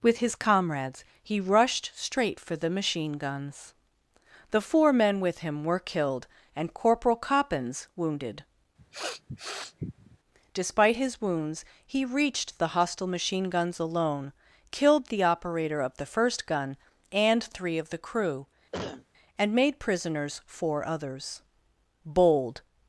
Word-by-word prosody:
With 235 0 +5
his 240 -1 0
comrades 155 -11 +1 0.2
he 210 -1 -2
rushed 215 +6 +4
straight 245 -6 -1
for 170 - -6
the 165 +1 -2
machine 170 -5 -1
guns. 140 -1 -8 0.7
The 215 - +3
four 310 +8 +5
men 210 -6 +4
with 180 -2 -1
him 150 -3 -5
were 175 +3 +1
killed 145 -8 -2 0.3
and 155 +3 -5
Corporal 230 +1 +4
Coppins 230 - -1
wounded. 145 - -5 2.1
Despite 210 +4 +4
his 260 -1 -3
wounds 160 -6 -3 0.2
he 270 0 -1
reached 275 +1 0
the 165 0 0
hostile 175 +1 +1
machine 185 +1 -1
guns 175 -1 -1
alone, 160 -4 -2 0.4
killed 290 -1 +5
the 215 -4 -2
operator 170 -3 +1
of 130 -1 -3
the 140 - -7
first 235 - +1
gun 140 -4 -3 0.4
and 220 +3 +4
three 170 -3 -5
of 160 -1 -5
the 170 - -6
crew, 165 - -3 0.9
and 205 +1 +2
made 265 +4 +3
prisoners 160 - -3
four 155 -4 -3
others. 145 -4 -6 0.6
Bold 150 -7 +4
175 Hz, 130 wpm, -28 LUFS, 150-220 Hz, 2.1 s, With